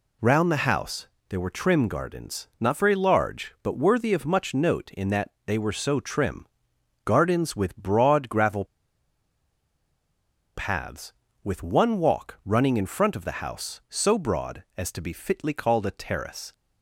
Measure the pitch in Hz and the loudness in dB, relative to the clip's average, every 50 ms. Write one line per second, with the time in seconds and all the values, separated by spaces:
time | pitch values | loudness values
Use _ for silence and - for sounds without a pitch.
0 | _ _ _ _ 110 113 139 156 175 175 156 135 127 135 104 67 - - - - | _ _ _ _ 2 4 4 6 4 2 2 2 2 0 0 0 -2 -6 -10 -12
1 | - _ _ _ _ _ 101 92 87 92 - - - 135 170 156 123 92 80 67 | -12 _ _ _ _ _ -6 -4 -4 -6 -6 -2 0 2 2 2 2 0 -2 -6
2 | 65 64 - 60 58 - - - - _ _ _ 113 120 151 - 202 208 202 190 | -8 -10 -12 -14 -12 -12 -12 -12 -12 _ _ _ 0 0 0 2 2 2 2 2
3 | 185 190 175 98 69 - - 123 - - _ _ _ 104 98 120 135 185 240 240 | 4 4 4 4 4 0 -6 -12 -14 -16 _ _ _ -6 -4 2 2 4 4 4
4 | 226 226 202 156 - 147 185 190 - - - 131 156 170 107 71 - - - - | 2 0 -2 0 0 0 0 0 -2 -2 -2 0 2 2 2 0 -4 -10 -8 -4
5 | 98 98 101 101 101 - _ _ _ - 104 110 107 107 98 - - 139 147 131 | -2 0 0 0 0 -4 _ _ _ -2 -2 0 0 -2 -4 -2 -2 -2 -2 -2
6 | - - - - 139 90 60 - - _ _ _ _ _ _ _ _ _ _ _ | -2 -4 -2 -2 -2 -2 -2 -8 -16 _ _ _ _ _ _ _ _ _ _ _
7 | _ - 104 139 170 175 180 170 165 - - 104 98 90 - - 95 95 101 113 | _ 2 4 4 4 4 2 0 0 -2 -2 -2 -2 -2 -2 -8 -2 2 4 6
8 | 123 139 147 151 131 113 101 107 107 107 98 101 95 _ _ _ _ _ _ _ | 6 6 4 4 0 0 2 2 2 2 0 -4 -8 _ _ _ _ _ _ _
9 | _ _ _ _ _ _ _ _ _ _ _ _ _ _ _ _ _ _ _ _ | _ _ _ _ _ _ _ _ _ _ _ _ _ _ _ _ _ _ _ _
10 | _ _ _ _ _ _ _ _ _ _ _ - - - 98 78 60 57 60 - | _ _ _ _ _ _ _ _ _ _ _ -8 -4 -4 -4 -4 -4 -8 -14 -16
11 | - - _ _ _ _ _ _ _ 101 92 - - 87 95 156 214 240 226 190 | -18 -20 _ _ _ _ _ _ _ -6 -6 -6 -6 0 2 2 2 2 2 2
12 | 160 143 95 - - - - _ _ 95 104 117 135 139 127 110 95 - - - | 2 2 0 0 -4 -16 -20 _ _ 0 2 4 4 4 2 2 0 -2 0 0
13 | 104 107 - 107 85 80 - - - 67 57 - - - - - _ _ - - | 0 0 0 -4 -8 -8 -8 -6 -8 -8 -8 -8 -10 -12 -12 -16 _ _ -6 0
14 | - 196 226 226 160 113 92 71 64 65 64 - - _ _ - 92 - - - | 2 2 2 2 2 0 0 0 -2 -6 -10 -14 -18 _ _ -8 -8 -6 -6 -8
15 | 80 85 82 - - - 196 - - 151 147 - - 117 117 113 98 98 - - | -8 -8 -10 -8 -4 -4 -4 -2 -2 -6 -6 0 0 2 2 2 0 -4 -6 -6
16 | - - 98 73 - - - - - - _ _ _ _ _ _ | -6 -6 -4 -4 -4 -10 -12 -14 -16 -16 _ _ _ _ _ _